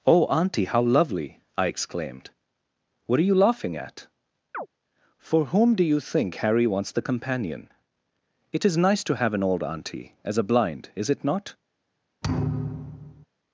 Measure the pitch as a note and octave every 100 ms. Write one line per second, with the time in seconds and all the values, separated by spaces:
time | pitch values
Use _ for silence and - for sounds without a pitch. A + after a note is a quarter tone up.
0 | - E3+ - D3 F#3 A#2+ F#2+ A#2+ A#2+ C3
1 | D#3+ F2+ C#2+ - _ - F#2 - - F2+
2 | D2+ B1+ - _ _ _ _ _ _ _
3 | - B2+ F#3 F#3 G3+ - F#2 D#2+ C2+ -
4 | - _ _ _ _ - - _ _ _
5 | _ _ - D#3+ C3+ F#3 A#3+ G3+ E3 D3
6 | - E3 G2+ - G#2+ A#2 A#2+ G2 G2+ -
7 | - B2 - B2+ F#2 C2 - _ _ _
8 | _ _ _ _ _ D#3+ G#3 D#3+ F3+ G#3
9 | - C3 A#2+ G#2 F#2+ F2+ D2+ D#2+ - C2
10 | B1 _ - G#2+ G2+ A#2+ G2 C#2 - -
11 | G#2 C#3 C#3 F#3 - - _ _ _ _
12 | _ _ - - - - - - - -
13 | - - - _ _